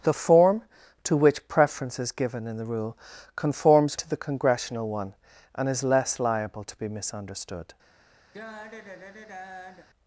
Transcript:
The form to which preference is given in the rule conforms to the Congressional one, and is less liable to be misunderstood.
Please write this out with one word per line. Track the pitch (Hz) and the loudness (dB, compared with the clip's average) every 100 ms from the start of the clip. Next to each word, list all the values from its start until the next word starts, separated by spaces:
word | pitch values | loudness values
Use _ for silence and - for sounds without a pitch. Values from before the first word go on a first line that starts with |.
The | 165 | 0
form | 147 - 165 180 214 - _ _ _ | -2 6 8 8 2 -8 _ _ _
to | - | -2
which | 151 147 - _ | 4 4 4 _
preference | - 147 - 131 - | 4 4 2 -8 -6
is | 120 | -8
given | - 123 120 113 | -4 -6 -4 -10
in | 110 | -8
the | |
rule | 113 113 110 - - - - | -6 -6 -6 -10 -20 -20 -18
conforms | - 147 - 160 151 147 | -6 -4 2 6 6 6
to | - - | -4 -8
the | 151 | -8
Congressional | - 135 139 120 - 117 110 | -6 0 2 0 -2 -6 -4
one, | 104 98 - _ - _ | -4 -6 -12 _ -20 _
and | - 135 | -6 -4
is | 127 | -2
less | 131 131 127 - | 2 2 0 -4
liable | 120 110 107 107 | -2 -2 -4 -10
to | 101 - | -16 -10
be | 107 | -8
misunderstood. | 107 - 107 98 95 - 90 82 - _ _ _ _ _ 202 220 214 214 220 196 185 190 208 214 185 190 185 185 180 160 _ | -8 -10 -10 -12 -14 -12 -12 -14 -20 _ _ _ _ _ -18 -16 -16 -18 -18 -18 -20 -20 -20 -18 -18 -16 -18 -18 -20 _ _